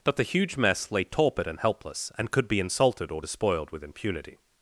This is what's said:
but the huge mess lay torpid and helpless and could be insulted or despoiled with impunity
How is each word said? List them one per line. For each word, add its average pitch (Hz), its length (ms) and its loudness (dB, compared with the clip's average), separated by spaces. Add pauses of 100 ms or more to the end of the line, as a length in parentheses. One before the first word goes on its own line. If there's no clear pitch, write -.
but 143 120 0
the 135 80 0
huge 175 340 0
mess 104 340 2
lay 98 120 2
torpid 131 440 2
and 82 140 -8
helpless - 560 -2
and 110 140 -2
could 117 180 2
be 104 120 2
insulted 92 520 2
or 78 80 -4
despoiled 80 540 -2
with 78 100 -10
impunity 73 560 -8 (240)